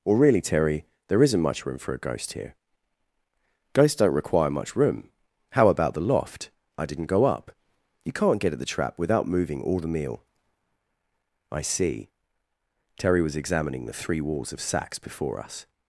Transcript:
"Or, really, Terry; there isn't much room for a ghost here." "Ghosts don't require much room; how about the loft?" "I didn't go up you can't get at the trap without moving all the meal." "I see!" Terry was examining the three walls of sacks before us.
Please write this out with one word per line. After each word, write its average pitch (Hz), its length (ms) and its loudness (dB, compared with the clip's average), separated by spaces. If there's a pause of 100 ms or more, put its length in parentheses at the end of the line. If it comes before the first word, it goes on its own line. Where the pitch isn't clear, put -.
"Or, 104 120 4
really, 127 240 6
Terry; 78 440 0 (220)
there 107 160 4
isn't 113 180 4
much 71 240 -2
room 67 120 -6
for - 160 -8
a 64 60 -8
ghost - 340 -8
here." 53 220 -12 (1160)
"Ghosts 147 240 6
don't 95 160 4
require 76 360 2
much 71 260 -6
room; 104 340 0 (420)
how 120 160 6
about 80 260 2
the 80 80 -4
loft?" - 500 -2 (260)
"I 78 80 -4
didn't 73 200 -8
go 95 200 2
up 92 260 -2 (580)
you - 20 -6
can't 156 280 2
get 87 140 0
at 62 60 -10
the 60 60 -6
trap - 320 -4
without 85 300 0
moving 80 340 -2
all 92 180 -2
the 80 80 -6
meal." 71 360 -4 (1300)
"I 73 100 -4
see!" 69 480 -4 (880)
Terry 90 240 2
was 76 140 -2
examining 76 500 -4
the - 80 -10
three 82 260 -4
walls 73 320 -4
of 80 80 -12
sacks - 380 -6
before 55 420 -8
us. - 280 -16 (200)